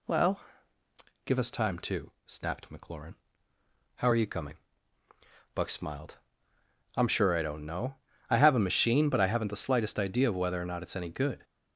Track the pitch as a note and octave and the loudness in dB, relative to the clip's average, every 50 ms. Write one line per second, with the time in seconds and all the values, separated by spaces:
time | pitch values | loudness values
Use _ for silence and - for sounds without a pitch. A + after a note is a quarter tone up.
0 | _ - E3+ D#3 E3 F#3 G3+ - - - - _ _ _ _ _ _ _ _ - | _ -2 0 2 2 2 2 -2 -8 -20 -20 _ _ _ _ _ _ _ _ -20
1 | - _ _ _ _ - C3 B2 A2+ - - - A2+ G2+ F2+ E2+ - - G2 F2 | -20 _ _ _ _ 0 0 2 2 0 0 0 0 0 0 -4 -4 -4 -4 -4
2 | C#2 - _ _ _ - - - - E2+ D#2+ - - - D#2+ D#2+ - - E2+ D2+ | -4 -8 _ _ _ -10 -8 -4 -4 -4 -4 -4 -8 -16 -16 -16 -12 -10 -10 -10
3 | D2+ F2+ - _ _ _ _ _ _ _ _ _ _ _ _ _ _ _ _ - | -10 -12 -14 _ _ _ _ _ _ _ _ _ _ _ _ _ _ _ _ 0
4 | - - A#2 A#2 A2 G#2 - F#2 D#2 D2 E2+ - _ _ _ _ _ _ _ _ | 2 2 4 4 2 0 -2 -6 -6 -8 -12 -16 _ _ _ _ _ _ _ _
5 | _ _ - _ - - - - _ _ _ - F2 - - - F2 D#2 D2 D2 | _ _ -20 _ -20 -20 -20 -20 _ _ _ -4 -2 -2 -2 -4 -4 -6 -6 -8
6 | D#2+ - - - _ _ _ _ _ _ _ _ _ _ _ _ _ _ - C3 | -10 -14 -18 -20 _ _ _ _ _ _ _ _ _ _ _ _ _ _ 0 0
7 | B2 A#2 - - G#2+ F#2 F2 E2+ D#2 D2+ D2+ D2+ D2+ D#2 E2 F2+ A2+ C#3 - _ | 0 2 2 2 2 2 2 0 -2 -2 -4 -6 -6 -6 -4 -4 -4 -6 -6 _
8 | _ _ _ _ _ - B2 A#2 C#3 D#3 C#3 A#2+ G2+ F2+ - - - A#2+ A#2 C#3+ | _ _ _ _ _ 0 4 6 6 6 6 6 2 2 2 2 2 4 4 4
9 | D#3 D3 - A2+ G2 F#2+ A2 A2+ A2 G2+ G2+ - - - C3 B2 A2 G#2 - - | 2 2 2 2 2 2 2 0 -2 -2 -4 -4 0 0 0 0 0 0 -2 -2
10 | G2+ F#2+ F#2 A#2+ C3+ B2 F#2+ F2+ F2+ F2+ F2+ F2+ F2+ F2+ F2 F2 F2 - - F#2+ | -4 -2 0 0 0 2 2 0 0 0 0 -2 -2 -4 -4 -6 -6 -6 -6 -6
11 | F2+ E2+ E2 - C3 C#3+ G#2+ - - _ _ _ _ _ _ | -6 -6 -4 -2 -2 -2 -2 -6 -12 _ _ _ _ _ _